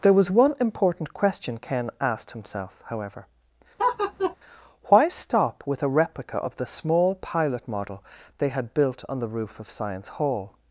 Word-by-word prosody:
There 200 Hz, -1 st, +8 dB
was 195 Hz, -2 st, +5 dB
one 260 Hz, +8 st, +6 dB
important 180 Hz, -9 st, 0 dB
question 175 Hz, -, 0 dB
Ken 125 Hz, -1 st, -4 dB
asked 120 Hz, -5 st, -1 dB
himself, 105 Hz, -4 st, -4 dB
however: 105 Hz, -3 st, -9 dB, 1.6 s
Why 320 Hz, -, +9 dB
stop -, -, +3 dB
with 140 Hz, -1 st, -4 dB
a 140 Hz, -, +2 dB
replica 155 Hz, +4 st, 0 dB
of -, -, -4 dB
the -, -, -4 dB
small 175 Hz, +4 st, +3 dB
pilot 150 Hz, -9 st, -3 dB
model 100 Hz, -2 st, -7 dB, 0.4 s
they 145 Hz, -, +1 dB
had 130 Hz, -3 st, -6 dB
built 135 Hz, -4 st, +1 dB
on 135 Hz, -2 st, -5 dB
the 115 Hz, -, -3 dB
roof 110 Hz, -1 st, -7 dB
of 110 Hz, -, -12 dB
Science 100 Hz, -2 st, -5 dB
Hall? 125 Hz, -9 st, -3 dB
130 Hz, 155 wpm, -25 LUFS, 110-170 Hz, 1.6 s, Why